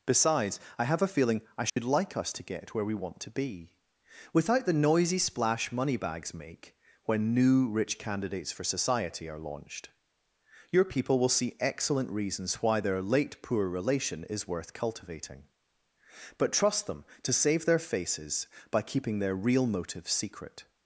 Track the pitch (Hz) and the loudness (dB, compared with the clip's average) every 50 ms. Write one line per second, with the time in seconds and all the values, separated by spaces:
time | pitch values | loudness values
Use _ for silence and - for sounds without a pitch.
0 | _ - 127 - - 156 156 139 110 101 - - - - - - 120 127 160 165 | _ 2 4 4 4 4 4 2 0 0 -4 -6 -12 -16 -4 -2 0 2 2 2
1 | 196 190 - 147 131 117 113 104 - - _ - 120 - _ 120 117 123 139 156 | 2 0 4 2 4 4 2 0 -2 -8 _ -4 -4 -2 _ -2 0 2 2 2
2 | 196 - - 123 - - - - 95 - 95 82 - - - 110 104 107 110 101 | 0 0 -4 -4 -4 -4 -6 -8 -8 -8 -8 -8 -8 -6 -4 -2 -2 -2 -2 -4
3 | 92 87 - - - 113 110 139 139 135 104 87 82 - _ _ _ _ _ _ | -4 -8 -8 -10 -14 -8 -6 -6 -4 -4 -6 -10 -14 -18 _ _ _ _ _ _
4 | _ _ - - - - - 165 165 - 233 262 - 185 165 151 147 147 156 170 | _ _ -20 -20 -20 0 2 2 4 4 2 2 4 2 4 4 6 6 6 4
5 | 175 165 185 185 - - - 120 120 110 113 110 - - 123 123 131 147 131 107 | 4 2 2 0 0 -2 0 0 0 0 2 0 -2 -4 -2 -2 0 0 0 -2
6 | 92 85 82 85 85 - - 82 76 80 87 - - - _ _ _ _ _ _ | -2 -4 -6 -6 -8 -10 -10 -10 -12 -14 -16 -18 -20 -20 _ _ _ _ _ _
7 | _ - 110 107 107 110 117 127 127 131 131 131 131 113 104 110 107 - - - | _ 0 2 2 2 2 4 6 6 6 6 6 4 2 2 0 0 0 -2 -6
8 | - 110 101 98 98 92 95 92 76 - - - 90 - - 90 - - 127 117 | -4 -4 -4 -2 -4 -4 -4 -6 -6 -8 -8 -6 -4 -4 -2 -2 0 0 0 0
9 | 95 82 - - 85 80 78 78 80 76 73 73 - - - - - - _ _ | -2 -4 -6 -8 -10 -10 -10 -8 -8 -8 -10 -10 -12 -14 -14 -16 -16 -18 _ _
10 | _ _ _ _ _ _ _ _ _ _ - - - _ - 180 185 185 - 135 | _ _ _ _ _ _ _ _ _ _ -20 -20 -8 _ 2 2 2 4 0 -4
11 | 123 - 135 127 123 127 - - 123 117 - - 117 135 - - - - 147 131 | 2 2 4 4 4 4 2 2 0 -2 -2 -2 -2 -2 -2 -2 -2 0 0 0
12 | 127 - 92 107 104 98 92 - 92 92 - - - 110 110 107 101 101 95 95 | 0 -2 -2 -2 -2 -2 -4 -4 -4 -6 -4 0 2 2 2 2 2 0 0 0
13 | 95 98 120 143 151 151 - - - - 123 107 98 90 87 90 92 120 139 139 | 0 2 2 2 0 -2 -6 -16 -6 -2 0 0 0 0 -2 -2 0 0 0 0
14 | - - - 76 82 - 104 104 - - 87 82 82 - _ - 120 113 110 - | -2 -4 -6 -8 -8 -6 -6 -6 -4 -4 -6 -6 -6 -10 _ -4 -4 -4 -4 -6
15 | 92 87 82 76 - - 67 69 71 _ _ _ _ _ _ _ _ _ _ _ | -12 -12 -12 -10 -10 -14 -14 -18 -20 _ _ _ _ _ _ _ _ _ _ _
16 | _ - - - - - - - 139 123 - - 202 208 202 - - - 85 73 | _ -20 -20 -20 -20 -20 -2 0 0 2 2 4 2 2 2 0 -4 -4 -8 -8
17 | - - - - - 151 127 - - 151 156 165 - - 165 165 165 - - 95 | -10 -20 -20 -6 -2 0 0 2 2 2 2 2 4 2 2 2 2 -2 -2 -2
18 | 87 - - - 78 76 73 - - _ - - - _ - 110 107 - - 135 | 0 -2 -4 -4 -4 -6 -4 -6 -6 _ -14 -20 -8 _ 0 0 0 0 -2 -2
19 | - 117 107 101 101 95 95 95 98 120 123 131 131 120 101 90 85 - - 92 | 0 0 -2 0 0 0 0 0 2 2 4 4 4 2 0 -2 -4 -6 -10 -10
20 | 80 - - - - 101 - - - - _ - - _ _ _ _ | -4 -4 -2 -2 -2 -6 -10 -12 -14 -14 _ -18 -20 _ _ _ _